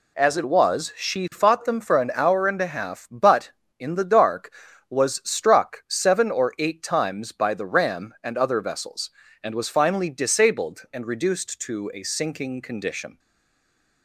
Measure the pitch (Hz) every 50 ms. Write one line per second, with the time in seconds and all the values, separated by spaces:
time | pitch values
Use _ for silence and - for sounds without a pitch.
0 | _ _ _ - 139 147 143 175 151 127 160 185 147 90 92 131 170 - - -
1 | - - - 196 185 175 - - - 208 233 240 - - 226 226 208 - 175 139
2 | 123 123 - 120 139 170 190 190 190 196 196 185 185 175 147 - 104 90 92 -
3 | - _ 123 117 196 202 - - - - _ _ _ _ _ _ 123 151 170 185
4 | 196 180 214 220 165 98 87 92 - - _ - - - - _ _ _ 127 131
5 | 135 139 - - _ - - - - 220 220 139 90 - - - _ _ - -
6 | - 190 185 202 233 220 - 123 127 123 - - 156 160 160 160 - - 180 156
7 | 117 95 95 101 113 - - - 107 104 107 92 104 90 107 175 175 127 95 87
8 | 98 113 _ _ - 117 117 120 127 127 127 110 92 98 80 - - - - -
9 | - - _ - _ _ _ _ - 110 110 117 117 - - 151 147 156 190 196
10 | 185 165 131 - 135 113 - - 220 226 - 117 87 78 87 - - _ - 123
11 | 117 113 117 113 147 185 185 180 - - - _ - - 117 104 101 - - 101
12 | 95 - - - 156 156 151 - 143 131 127 127 - - 123 104 92 87 - -
13 | - 60 53 _ _ _ _ _ _ _ _ _ _ _ _ _ _ _ _ _